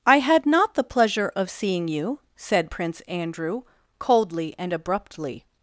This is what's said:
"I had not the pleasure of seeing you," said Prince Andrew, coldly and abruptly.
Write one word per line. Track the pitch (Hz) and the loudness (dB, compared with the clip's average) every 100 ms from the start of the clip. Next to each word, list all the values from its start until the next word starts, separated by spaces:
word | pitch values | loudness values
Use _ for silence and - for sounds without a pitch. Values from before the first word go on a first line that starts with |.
"I | - 285 | 6 4
had | 262 320 302 | 6 4 4
not | 320 427 | 4 2
the | - | 0
pleasure | 254 247 220 214 202 | -2 2 2 2 -4
of | - 185 | -4 -6
seeing | - 208 180 170 | -4 -2 -2 -2
you," | 151 175 294 _ | -4 -4 -8 _
said | _ - 196 165 | _ -2 0 0
Prince | - 170 165 - | -6 -8 -8 -10
Andrew, | 175 165 165 160 233 - _ _ _ | -6 -6 -6 -6 -6 -10 _ _ _
coldly | - 233 196 165 160 - | 2 2 2 -4 -6 -6
and | 180 | -6
abruptly. | 165 160 196 - - 147 120 _ _ | -6 -4 -6 -6 -10 -8 -10 _ _